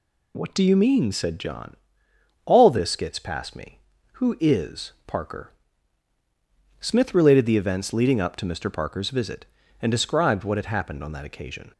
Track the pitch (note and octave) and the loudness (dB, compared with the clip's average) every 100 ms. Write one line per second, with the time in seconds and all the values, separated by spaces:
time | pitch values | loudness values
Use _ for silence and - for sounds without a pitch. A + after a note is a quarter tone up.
0 | _ _ _ - D#3+ - F#3+ F#3+ A3+ C4+ | _ _ _ -12 -6 0 4 4 4 4
1 | A#2 - E2+ E2 E2 A#1 G1+ - _ _ | 0 -2 -6 -6 -10 -10 -16 -20 _ _
2 | _ _ _ _ - G#3 A#3 A2+ E2 - | _ _ _ _ 2 8 8 6 -4 -6
3 | E2 - - D2 - - - _ _ _ | -8 -8 -8 -8 -10 -16 -18 _ _ _
4 | _ - B3+ - D#3+ A2+ D2+ - - _ | _ -4 -4 0 0 0 -2 -12 -16 _
5 | - F#2 D2+ - - _ _ _ _ _ | -8 -8 -8 -14 -16 _ _ _ _ _
6 | _ _ _ _ _ _ _ _ - A3+ | _ _ _ _ _ _ _ _ -2 0
7 | B3+ F#3 D3+ C#3 A#2 A2 F#2+ F#2 G2 A2 | 2 6 8 6 4 2 2 -4 -4 0
8 | B2+ B2 F2 - F2+ E2 G2+ - D2+ F#2 | 2 2 -2 -4 -8 -6 -6 -6 -6 -6
9 | G2 C3 G#2+ - - _ _ _ A#2+ A#2 | -6 -6 -8 -12 -18 _ _ _ -2 -2
10 | - D3+ E3+ G2+ G2 G#2 G2 G#2+ - D2 | 0 0 2 0 -2 -4 -2 -6 -6 -10
11 | D2 D2 D2 - C2+ - - | -10 -12 -14 -14 -14 -16 -18